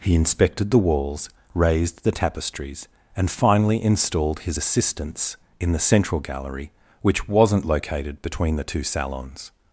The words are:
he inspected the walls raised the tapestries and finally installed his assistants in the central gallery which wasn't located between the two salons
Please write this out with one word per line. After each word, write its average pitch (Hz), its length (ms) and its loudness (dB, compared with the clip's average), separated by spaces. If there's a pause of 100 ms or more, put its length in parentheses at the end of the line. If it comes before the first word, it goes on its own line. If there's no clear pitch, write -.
he 90 140 2
inspected 87 560 2
the 127 80 6
walls 76 500 -2 (240)
raised 85 500 2
the 110 80 2
tapestries 73 760 -6 (280)
and 90 140 0
finally 107 520 2
installed 90 600 0
his 80 180 -4
assistants - 800 -4 (220)
in 85 120 0
the 82 80 0
central 98 400 2
gallery 67 520 -10 (300)
which - 260 0
wasn't 104 380 4
located 73 560 -4
between 80 340 -2
the 71 80 -4
two - 180 -4
salons 67 680 -8 (220)